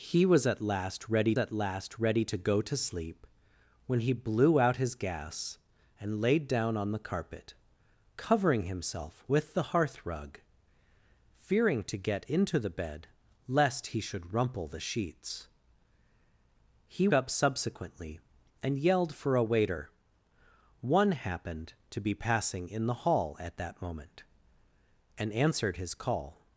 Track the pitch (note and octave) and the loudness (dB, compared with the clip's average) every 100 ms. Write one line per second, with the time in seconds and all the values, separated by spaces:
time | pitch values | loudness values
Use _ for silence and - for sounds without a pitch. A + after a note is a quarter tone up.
0 | - E3+ F#3 E3 B2 G#2+ G#2 G2 F#2+ - | 2 4 6 6 4 0 0 -2 -2 -8
1 | - A2 A2 A2 G#2+ G#2+ G2+ F#2+ - - | 0 2 4 2 0 -2 -2 -4 -8 -2
2 | A2+ A2+ A2 G2 G2 G#2 G#2+ G#2+ - F2+ | 2 2 0 -2 2 0 0 -4 -4 -6
3 | E2 - - _ _ _ _ _ - B2 | -8 -12 -20 _ _ _ _ _ -2 0
4 | A#2 B2+ A2+ A2 C#3+ D#3 B2 B2+ B2+ - | 0 -2 -2 4 6 6 4 2 -2 -2
5 | F#2+ D#2+ D2+ - - - _ _ _ _ | -6 -6 -8 -10 -12 -14 _ _ _ _
6 | G2+ G#2+ A#2 D#3 C#3 B2 A2+ A2 G2+ G#2+ | -6 0 2 2 2 0 0 0 -2 -4
7 | - F2+ - - - - _ _ _ _ | -4 -6 -6 -14 -18 -20 _ _ _ _
8 | _ - - A3 F#3+ A#2+ F#2 F#2 - F2+ | _ -16 0 2 4 2 0 -6 -6 -8
9 | D#2 - - C#3+ D3+ - D3 F3 D3+ - | -10 -12 0 0 2 -4 0 0 0 -4
10 | F2 D#2+ D2 - _ _ _ _ _ _ | -8 -8 -10 -16 _ _ _ _ _ _
11 | _ _ _ _ - G3+ A#3 B2 - G2+ | _ _ _ _ 0 4 4 2 -2 -4
12 | G2+ G2+ - D#3 G3 D3+ G#2+ F2 E2 D2+ | -2 -4 0 0 2 2 0 -4 -6 -8
13 | - _ _ _ - C3+ C#3+ B2+ - A#2 | -14 _ _ _ -2 2 2 0 -6 -6
14 | - G2 F2 A2 B2+ B2 D#2 D#2+ - A#2+ | -6 -10 -4 -2 -2 -4 -8 -8 -6 -4
15 | F2+ - - - - _ _ _ _ _ | -6 -8 -14 -14 -16 _ _ _ _ _
16 | _ _ _ _ _ _ _ _ _ - | _ _ _ _ _ _ _ _ _ 0
17 | G3 C#3+ B2+ - C#3+ C3 - - F2+ - | 4 4 2 0 0 0 -6 -6 -14 -10
18 | D#2+ D#2 _ _ _ _ C3+ C#3 D#3+ F#3 | -12 -12 _ _ _ _ -2 2 4 4
19 | F3 - C#3+ B2+ A2+ A#2 G#2 E2 C#2 _ | 0 -2 0 2 4 4 4 0 -8 _
20 | _ _ _ _ _ _ _ _ A#2+ F3 | _ _ _ _ _ _ _ _ 2 4
21 | G#3 D3 F#2+ F2 F2 D#2+ E2 - _ - | 4 2 -2 -4 -6 -8 -10 -16 _ -4
22 | G#2 G2+ A2+ A2+ - F#2 F2 G#2+ A2+ A#2+ | -2 -2 0 0 0 -6 -8 -4 -2 -2
23 | E3+ D3 D#2+ D2+ F2 - E2+ - F2 D#2+ | 0 0 0 -6 -10 -8 -8 -8 -8 -8
24 | D2 - - _ _ _ _ _ _ _ | -14 -20 -20 _ _ _ _ _ _ _
25 | _ - G#2+ G#2+ D3+ - G#2+ F2+ F2+ - | _ -6 -4 2 2 2 -2 -2 -8 -6
26 | - G2 C#2+ - _ | -4 -4 -6 -16 _